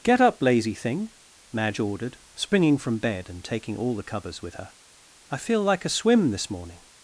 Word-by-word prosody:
"Get 245 +1 +6
up, 240 -10 +6
lazy 120 -4 +3
thing!" 160 - -4 0.4
Madge 110 -3 -2
ordered, 110 +3 -4 0.2
springing 165 -8 +4
from 120 -4 -3
bed 105 -4 -3
and 90 0 -14
taking 110 0 -6
all 120 +3 -2
the 100 - -7
covers 95 -5 -9
with 85 - -12
her. - - -14 0.6
"I - - -4
feel 225 -2 0
like 195 -2 +2
a 170 - -2
swim 225 +2 +5
this 100 0 -3
morning." 85 -3 -11
115 Hz, 195 wpm, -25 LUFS, 100-170 Hz, 0.6 s, Get